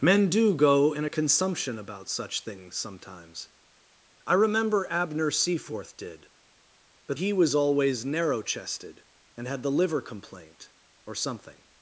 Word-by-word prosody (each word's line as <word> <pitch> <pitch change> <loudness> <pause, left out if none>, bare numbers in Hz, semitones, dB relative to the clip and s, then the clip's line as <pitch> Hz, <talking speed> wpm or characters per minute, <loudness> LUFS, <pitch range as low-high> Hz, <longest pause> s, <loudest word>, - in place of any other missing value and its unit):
Men 195 +4 +6
do 215 +1 +4
go 145 0 +5
in 150 +1 -3
a 150 - -1
consumption 155 -4 +1
about 100 -2 -13
such - - -4
things 95 -5 -11
sometimes. 90 -5 -10 0.8
I - - +3
remember 215 -1 +2
Abner 160 -3 -1
Seaforth 160 +3 -1
did, - - -13 0.8
but 140 0 -5
he 190 +9 -2
was 170 -7 +3
always 140 -4 +2
narrow 145 -5 -1
chested, - - -6 0.3
and 120 +1 -9
had 135 0 -6
the 140 - -1
liver 155 -2 +1
complaint, 110 -4 -16 0.4
or - - -10
something. - - -6
150 Hz, 140 wpm, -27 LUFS, 125-175 Hz, 0.8 s, Men